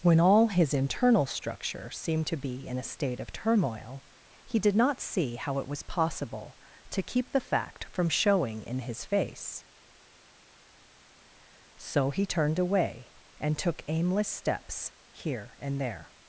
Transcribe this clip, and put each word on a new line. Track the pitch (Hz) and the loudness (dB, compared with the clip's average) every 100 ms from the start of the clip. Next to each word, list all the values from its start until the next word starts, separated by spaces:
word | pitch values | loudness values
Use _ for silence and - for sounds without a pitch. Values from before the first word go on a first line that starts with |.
When | 170 165 | 6 6
all | 175 214 226 | 8 6 6
his | 180 156 | 4 4
internal | 135 135 - 247 220 135 | 4 0 2 6 6 4
structure | - - - - - 156 | -2 -6 -6 -8 -8 -10
seemed | - - 160 156 | -8 -2 0 0
to | 151 | -2
be | 131 127 135 | -4 -6 -4
in | 127 | -6
a | 123 | -6
state | - 135 123 | -4 -4 -4
of | 120 | -8
turmoil | - 220 226 143 110 107 135 - - - - | -4 2 4 2 -2 -10 -14 -14 -20 -20 -20
he | - 220 | -2 2
did | 208 | 4
not | 196 254 269 | 4 2 0
see | - - 131 | -4 -2 -2
how | 117 - 139 | -2 -2 -4
it | - | -4
was | 143 | -8
possible | - - 160 - 120 110 - - - - - | -4 0 0 -2 -8 -8 -12 -18 -20 -20 -6
to | - | -4
keep | - 240 254 | 0 -2 0
the | 269 | -2
fact | - 131 - - - | 0 -2 -2 -12 -8
from | - 170 | -2 0
showing | - 208 196 123 110 | 2 2 2 0 -4
in | - 131 | -6 -6
his | 123 113 | -4 -8
face. | - 202 104 113 - - - - - - - - - - - - - - - - - - - - - - - - | -2 0 0 -6 -12 -14 -18 -20 -20 -20 -20 -20 -20 -20 -20 -20 -20 -20 -20 -20 -20 -20 -20 -20 -20 -20 -20 -18
So | - 143 135 | -2 0 0
he | 160 196 | 0 0
turned | - 151 160 | 2 0 2
away | 180 196 120 - - - - - | 2 2 0 -4 -18 -20 -20 -6
and | 147 156 | -2 0
took | 175 - - | -2 -2 -4
aimless | 160 175 190 208 | 0 0 0 -2
steps | - - 107 - - - - _ | -4 -4 -4 -6 -10 -12 -14 _
here | - 165 120 113 - | -8 -6 -4 -8 -10
and | 139 139 | -6 -4
there. | 131 87 - - | -4 -6 -14 -20